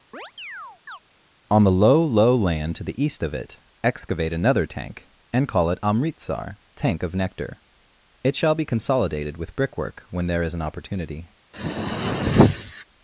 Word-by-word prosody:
On 105 0 +7
the 95 - +6
low 110 - +6
low 120 -3 +5
land 85 -7 -1
to - - -5
the 120 - -8
east 150 0 +1
of 75 -3 -4
it - - -9 0.3
excavate 80 0 -1
another 85 - +2
tank - - -12 0.2
and 130 +4 +1
call 85 -5 +1
it 90 - -1
Amritsar, 120 +10 -2 0.2
tank 80 - -2
of 90 +1 -4
nectar. 95 0 -5 0.6
It 135 +2 +1
shall 155 0 +3
be 160 0 -2
consolidated 95 - 0
with 85 -1 -11
brickwork 135 0 -4
when 90 0 -4
there 85 -1 -1
is 85 +1 -3
an 80 - -5
opportunity. 85 -1 -8
95 Hz, 145 wpm, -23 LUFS, 85-125 Hz, 0.6 s, On